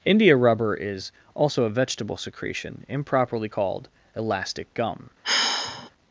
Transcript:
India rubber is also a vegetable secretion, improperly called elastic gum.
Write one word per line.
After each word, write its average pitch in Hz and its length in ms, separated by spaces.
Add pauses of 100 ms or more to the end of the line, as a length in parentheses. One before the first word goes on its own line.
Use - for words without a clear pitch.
India 196 320
rubber 113 400
is 98 360 (240)
also 139 300
a 110 40
vegetable 104 480
secretion, - 720
improperly 123 600
called 98 420 (260)
elastic 104 580
gum. - 360 (1000)